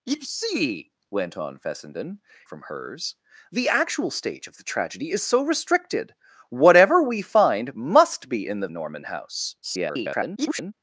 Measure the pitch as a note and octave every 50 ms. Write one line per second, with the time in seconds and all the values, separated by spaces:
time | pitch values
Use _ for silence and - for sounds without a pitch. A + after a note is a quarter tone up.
0 | _ B3 C#4+ D4+ C4+ - - - A4 A4+ G4 B3 E3 B2+ G2 D#2 - _ _ _
1 | _ _ G2+ G2+ F#2 E2+ - G2 D#2 C#2+ C2+ C#2 _ D#2+ D2 - - D2+ C#2+ E2
2 | A2+ E3+ G3+ G3+ _ _ - - - - - D2 - - D2+ C2+ B1+ B1+ A#2 E3
3 | - - - _ _ _ _ - - _ - A#3+ B3 - G#3 B3 - - - -
4 | A#3 C#3+ - - - A2 D#2 - - - - - - - - A#2 F2+ - - F#2+
5 | C3+ E3 E3 G#3 - - - B3+ C#4 D4+ D#4 - - - F4 F4 F4 _ - A2+
6 | - - _ _ _ _ _ - - _ A#2+ B2 C#3+ F3+ E3+ F3 F#3+ G#3 D#4+ F4+
7 | D#4 B3 A#3+ G#3 F#3 - - A3 G3 D3 G#2+ G2+ A#2+ C3 - A2 A#2+ D3 G3+ D4
8 | E4 - - - - C3 B2 G#2+ E2 C#2+ G#2 G2+ G2 F2 E2 E2+ D#2 D2+ D2+ D2
9 | C#2+ - F#2 C#2+ G1+ _ - - - - - _ - - - F2+ F2 D#2 D2 B2+
10 | G#2+ D2 C#2 A#2 G#2+ C3+ F#3+ A3 C#4+ D#4 - - D3+ G3 - _